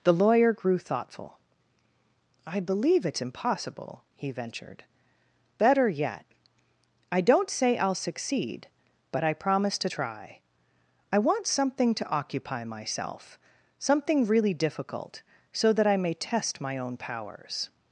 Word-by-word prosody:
The 175 - +7
lawyer 230 +5 +6
grew 185 -3 +1
thoughtful. - - -8 1.1
"I 200 - -4
believe 210 - +2
it's 140 - -2
impossible," 125 0 -5
he 140 -2 -7
ventured. 120 -3 -10 0.7
"Better 255 +4 +6
yet. 150 - -3 0.9
I 180 - +3
don't 310 - +5
say 250 -7 +2
I'll 190 -2 +1
succeed, 180 +10 -4 0.4
but - - -1
I 155 -1 +2
promise 195 +3 +1
to 185 - -1
try. 125 -11 -7 0.7
I 200 - +4
want 380 - +2
something 260 -4 +2
to - - -4
occupy 145 -5 -4
myself 110 -1 -7 0.4
something 285 -1 +3
really 215 -2 +3
difficult, 160 -1 -5 0.3
so 220 0 +4
that 215 -1 +3
I 200 -1 +5
may 175 -3 -1
test 215 +7 -2
my 135 -1 -5
own 125 -1 -6
powers." 110 -5 -7
195 Hz, 130 wpm, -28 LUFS, 145-235 Hz, 1.1 s, The